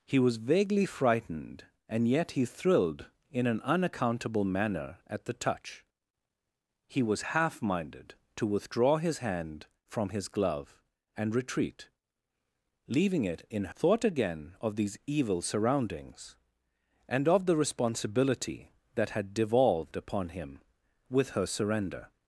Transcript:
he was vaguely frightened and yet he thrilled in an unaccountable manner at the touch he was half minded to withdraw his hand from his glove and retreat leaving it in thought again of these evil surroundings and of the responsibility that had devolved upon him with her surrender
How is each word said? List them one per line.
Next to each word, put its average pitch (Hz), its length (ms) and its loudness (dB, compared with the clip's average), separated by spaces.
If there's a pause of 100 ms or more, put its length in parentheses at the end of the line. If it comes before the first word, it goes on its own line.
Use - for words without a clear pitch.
he 139 140 2
was 123 180 4
vaguely 190 480 2
frightened 90 800 0 (220)
and 113 200 2
yet 143 240 2
he 131 140 2
thrilled 101 640 2 (220)
in 123 160 0
an 113 140 0
unaccountable 120 800 0
manner 92 540 -2 (100)
at - 180 -8
the 120 80 -6
touch - 520 -6 (1000)
he 135 160 -2
was 104 300 0
half 160 280 0
minded 85 540 -4 (200)
to - 100 -2
withdraw 117 520 2
his 160 220 -2
hand 82 480 -4 (200)
from 104 220 -2
his 101 180 -4
glove 82 540 -2 (340)
and 107 180 -2
retreat 127 560 -2 (960)
leaving 170 380 2
it 82 240 -6
in 101 260 -4
thought 190 300 2
again 90 560 -2
of 107 160 -2
these 104 300 -2
evil 117 360 0
surroundings 104 960 -2 (720)
and 139 200 0
of 185 180 6
the 175 100 4
responsibility 120 1160 0 (240)
that 107 140 0
had 101 240 -6
devolved 110 640 2
upon 90 340 -4
him 78 300 -10 (500)
with 131 200 2
her 98 160 0
surrender 101 640 -2 (200)